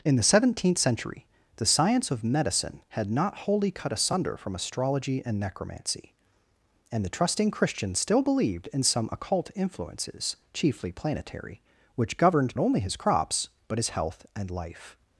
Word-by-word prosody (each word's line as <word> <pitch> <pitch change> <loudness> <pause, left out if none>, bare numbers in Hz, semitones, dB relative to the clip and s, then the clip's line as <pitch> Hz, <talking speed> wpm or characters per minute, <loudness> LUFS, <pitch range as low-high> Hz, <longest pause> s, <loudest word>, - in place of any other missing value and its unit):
In 150 -5 +4
the 120 - +2
seventeenth 205 - +6
century 125 -9 0 0.3
the - - -4
science 240 - +5
of 120 -4 -4
medicine 140 +7 0
had 110 -2 -4
not 200 - -1
wholly 200 -2 +2
cut - - -6
asunder 175 -2 +1
from 95 -3 -9
astrology 130 +6 -2
and 105 -4 -3
necromancy; 100 -2 -6 0.7
and 110 -4 -3
the - - -4
trusting 205 - +1
Christian 110 - -2
still 245 - +4
believed 255 - 0
in 135 -2 -2
some 115 -1 +4
occult 185 -5 -3
influences, 190 0 -4 0.2
chiefly - - -1
planetary, - - -7 0.3
which - - -1
governed 150 -8 +4
only 255 - +3
his 95 -2 -3
crops - - +1 0.2
but 110 - -4
his 115 - +1
health 80 -4 -5
and 100 -3 -7
life. 85 -2 -11
135 Hz, 155 wpm, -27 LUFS, -, 0.7 s, seventeenth